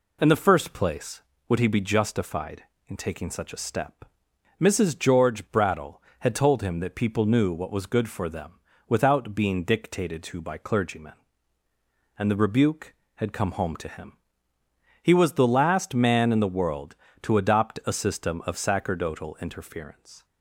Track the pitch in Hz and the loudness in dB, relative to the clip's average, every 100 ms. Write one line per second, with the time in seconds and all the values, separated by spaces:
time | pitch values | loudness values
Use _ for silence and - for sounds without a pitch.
0 | _ _ 156 156 - 175 - - 90 71 | _ _ 4 4 6 4 2 -4 -4 -4
1 | - - _ _ _ 117 120 104 95 104 | -12 -18 _ _ _ 2 2 2 0 0
2 | 104 - - 82 76 78 _ _ _ 98 | 0 -4 -6 -8 -8 -14 _ _ _ -8
3 | - 87 87 - 82 - - - 73 _ | -8 -6 -8 -8 -10 -12 -8 -8 -8 _
4 | - _ _ _ _ _ 180 202 196 131 | -20 _ _ _ _ _ 2 4 0 2
5 | 135 127 127 107 - 110 101 80 71 - | 2 4 4 0 -4 0 0 0 -8 -18
6 | _ _ 127 107 143 127 95 85 90 - | _ _ -4 2 0 2 -2 -4 -6 -4
7 | 117 113 107 117 98 82 87 101 92 120 | -4 0 2 2 2 -2 -6 -6 -2 -2
8 | 113 - 85 78 76 _ _ _ _ 113 | -2 -6 -8 -8 -16 _ _ _ _ 2
9 | 135 143 107 104 104 92 85 110 - - | 4 2 0 0 0 0 0 -2 -2 -8
10 | 87 82 - 87 80 76 - 110 87 - | -6 -8 -10 -12 -10 -12 -2 -2 -2 -10
11 | 78 _ _ _ _ _ _ _ _ _ | -20 _ _ _ _ _ _ _ _ _
12 | _ - 104 101 104 117 147 156 - _ | _ -4 -2 2 2 4 2 0 -18 _
13 | _ - 110 - 98 - 90 78 - - | _ -8 -8 -2 -4 -2 -4 -6 -12 -16
14 | - _ _ _ _ _ _ _ _ _ | -20 _ _ _ _ _ _ _ _ _
15 | - 175 170 139 123 127 151 190 - 123 | 4 6 4 4 4 4 4 0 0 2
16 | 120 117 117 113 101 90 85 71 71 - | 4 4 2 2 0 0 -2 -4 -10 -20
17 | _ _ - 107 98 107 110 - - - | _ _ 0 2 4 2 2 -4 -6 -2
18 | 104 - 90 82 - 78 - 98 - 87 | -4 -2 -6 -4 -6 -4 -2 -2 -2 -4
19 | 85 78 78 76 87 - - 82 73 - | -4 -6 -12 -10 -12 -12 -14 -14 -16 -20
20 | - - _ _ | -20 -20 _ _